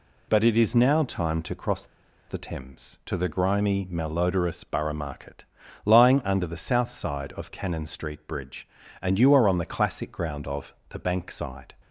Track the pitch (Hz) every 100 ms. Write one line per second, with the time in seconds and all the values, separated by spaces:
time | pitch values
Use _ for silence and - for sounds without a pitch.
0 | _ _ _ 107 113 110 110 120 127 156
1 | 143 - 82 80 - 90 - 95 - _
2 | _ _ _ 90 - 76 65 65 - -
3 | - 92 87 92 92 101 104 98 90 85
4 | 80 80 90 92 87 - - 76 76 76
5 | 73 - - - - _ - - 104 113
6 | 123 135 98 98 85 82 - 123 123 -
7 | 85 71 69 - 85 - 95 82 78 -
8 | 78 76 - 73 65 - - _ - -
9 | 92 95 131 143 107 90 90 - 104 -
10 | - - 82 73 69 71 - _ _ 95
11 | 92 90 90 - 71 65 - - _